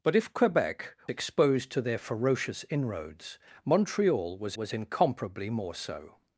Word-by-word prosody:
But 160 - +3
if 220 +1 +3
Quebec 240 -3 +2
exposed 135 -2 +2
to 135 - 0
their 120 -2 -1
ferocious 125 +2 -1
inroads, 105 - -5 0.3
Montreal 175 - +3
was 105 0 -6
was 110 -2 -6
incomparably 110 -2 -1
more 105 -7 -4
so. - - -9
120 Hz, 130 wpm, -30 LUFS, 105-145 Hz, 0.3 s, But